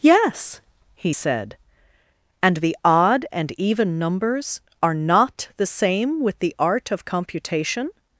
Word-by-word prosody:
Yes, 355 +9 +4 0.3
he - - -2
said. - - -3 0.8
And 185 -2 +5
the 165 +1 -1
odd 175 +10 +5
and 160 -4 -4
even 200 -3 0
numbers 225 - -2 0.2
are 165 -1 +3
not 175 +11 +2
the 200 - 0
same 220 - 0
with 210 -6 -1
the 175 -2 -1
art 210 +6 0
of 195 - -4
computation? 175 - -3
185 Hz, 130 wpm, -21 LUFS, 170-240 Hz, 0.8 s, And